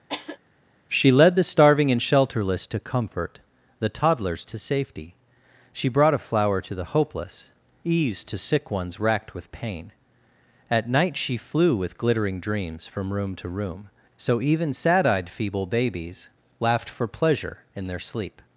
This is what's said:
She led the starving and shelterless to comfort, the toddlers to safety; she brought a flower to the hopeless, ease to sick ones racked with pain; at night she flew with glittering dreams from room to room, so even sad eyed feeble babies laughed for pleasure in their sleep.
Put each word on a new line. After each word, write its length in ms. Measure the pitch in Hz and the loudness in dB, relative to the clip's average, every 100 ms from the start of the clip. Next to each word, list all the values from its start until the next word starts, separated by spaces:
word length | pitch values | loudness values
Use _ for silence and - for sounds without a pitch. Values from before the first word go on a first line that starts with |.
| _ 285 - - _ _ _ _ _ | _ -10 -10 -16 _ _ _ _ _
She 200 | - 135 | 2 4
led 260 | 131 170 180 | 8 6 6
the 80 | |
starving 480 | 170 - 147 147 143 | 0 6 6 6 2
and 100 | 120 | 0
shelterless 640 | - 143 135 117 95 92 - | 2 2 2 0 0 -2 -2
to 120 | 107 | -8
comfort, 640 | - 127 110 - 82 - _ _ _ _ | -4 -4 -2 -6 -8 -10 _ _ _ _
the 120 | 107 | -4
toddlers 560 | - 156 151 92 82 - | 0 0 2 -2 -4 -8
to 120 | 110 | -12
safety; 580 | - 139 135 - 80 _ _ _ _ _ _ | -4 -4 -4 -10 -14 _ _ _ _ _ _
she 160 | - 135 | -4 0
brought 240 | 123 156 | 4 4
a 40 | 143 | 4
flower 440 | - 110 104 98 | 0 0 2 0
to 120 | - | -2
the 220 | 90 - 151 | -8 -2 0
hopeless, 560 | 147 85 87 - - _ _ _ | 0 -4 -10 -12 -18 _ _ _
ease 400 | 170 165 143 95 | -2 0 0 -4
to 140 | - 98 | -6 -6
sick 320 | - 151 - | -2 -2 0
ones 280 | 98 90 90 | -4 -4 -2
racked 360 | 107 107 - | 0 0 -4
with 180 | 90 - | -14 -14
pain; 400 | - 117 85 98 _ _ _ _ _ _ _ _ | -10 -8 -8 -12 _ _ _ _ _ _ _ _
at 180 | 117 117 | -2 2
night 300 | 131 175 135 | 0 0 -4
she 180 | - 120 | -6 -6
flew 400 | - 151 175 110 | -2 2 2 2
with 220 | 90 - | -2 -2
glittering 420 | 117 113 101 92 | 0 2 0 -2
dreams 480 | 104 107 87 80 - | -2 -2 -4 -8 -10
from 240 | - 95 | -6 -4
room 240 | 101 98 92 | -4 -4 -6
to 140 | 92 | -8
room, 400 | 92 101 87 104 _ _ - | -6 -6 -8 -14 _ _ -8
so 240 | - 120 | 0 0
even 320 | 139 160 165 | 2 0 0
sad 340 | 127 165 185 147 | 0 2 4 4
eyed 220 | 98 90 | 2 -2
feeble 380 | - 104 98 92 | -6 -4 -2 0
babies 640 | 117 123 87 82 95 - _ _ _ | 0 0 -4 -10 -12 -16 _ _ _
laughed 300 | 113 117 - | 0 0 -2
for 180 | - 117 | -6 -6
pleasure 520 | - 160 139 - - _ - | 0 0 2 -4 -12 _ -10
in 120 | 92 | -8
their 120 | 90 | -8
sleep. 400 | - 120 90 - _ | -6 -6 -8 -10 _